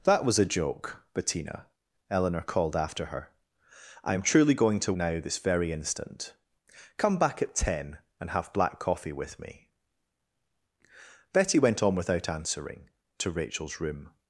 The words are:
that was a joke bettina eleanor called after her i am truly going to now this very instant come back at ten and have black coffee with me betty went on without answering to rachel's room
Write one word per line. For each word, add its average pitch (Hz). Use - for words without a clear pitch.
that 190
was 107
a 101
joke -
bettina -
eleanor 92
called 80
after 80
her -
i -
am 95
truly 151
going 107
to 95
now 82
this -
very 87
instant -
come 202
back 160
at -
ten 73
and 90
have -
black -
coffee 85
with 69
me -
betty 185
went 117
on 98
without 87
answering 80
to 95
rachel's 80
room 73